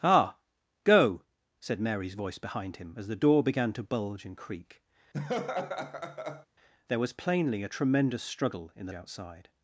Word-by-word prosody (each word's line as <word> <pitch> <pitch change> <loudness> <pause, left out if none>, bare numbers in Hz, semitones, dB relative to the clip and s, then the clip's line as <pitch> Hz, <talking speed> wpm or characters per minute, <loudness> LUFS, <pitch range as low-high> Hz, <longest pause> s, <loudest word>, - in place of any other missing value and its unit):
"Ah! - - +6 0.5
go," 205 - +7 0.4
said - - -4
Mary's 100 -4 -3
voice 100 -3 -7
behind 95 -7 -8
him, 85 -2 -14
as 100 -2 -10
the 110 - -5
door 150 +6 +6
began 130 -4 +1
to 120 - -7
bulge 100 -3 -5
and 95 -1 -12
creak. 90 -4 -13 2.1
There 120 -2 0
was 125 0 -1
plainly 150 - 0
a 100 - -6
tremendous 135 -3 +1
struggle 85 -1 -4
in 95 - -12
the 95 - -9
outside. 90 -1 -14
105 Hz, 150 wpm, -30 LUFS, 95-125 Hz, 2.1 s, go